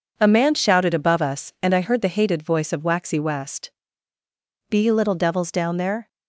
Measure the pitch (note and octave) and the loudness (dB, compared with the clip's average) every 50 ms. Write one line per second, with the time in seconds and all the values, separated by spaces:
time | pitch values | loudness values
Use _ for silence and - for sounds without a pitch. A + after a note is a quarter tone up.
0 | _ _ _ _ G#3+ G#3 G#3+ A3 C4 D4+ D4+ - - A3 F#3+ F3+ F#3 F3+ E3 D#3 | _ _ _ _ 4 4 6 6 4 2 2 2 2 4 4 4 4 2 0 0
1 | C#3+ E3+ E3+ D#3+ D#3+ C3+ C#3 - - - _ _ - F#3 F#3 F3+ F3 F#3+ A#3+ A#3+ | 2 2 2 2 0 -2 -4 -8 -12 -16 _ _ 0 0 2 0 0 0 -2 0
2 | - F#3 - G#3+ G#3+ G3 F3+ D#3 D#3 - E3 D#3+ D#3 - - D3 D#3 E3+ E3 F3 | 0 -2 0 0 0 0 0 -4 0 0 0 0 0 -2 -6 -4 -2 -2 -2 -2
3 | - - - D3+ D3 D#3 D3+ C#3 C3+ C#3 - - - - _ _ _ _ _ _ | -4 -4 -4 -2 -2 -2 -4 -6 -8 -10 -12 -14 -14 -16 _ _ _ _ _ _
4 | _ _ _ _ _ _ _ _ _ _ _ _ _ _ - G#3 G#3+ A3+ A3 A3 | _ _ _ _ _ _ _ _ _ _ _ _ _ _ 0 0 2 2 2 2
5 | G#3+ G#3 F#3+ E3 F3 E3+ E3+ F#3 F3 - - F3+ E3+ E3+ F3 F3 F3+ F#3+ G#3 A#3 | 0 0 0 0 -2 -2 0 -2 -6 -4 -4 -4 -2 -2 -2 -2 -2 -2 -4 -6
6 | A3 _ _ _ _ | -8 _ _ _ _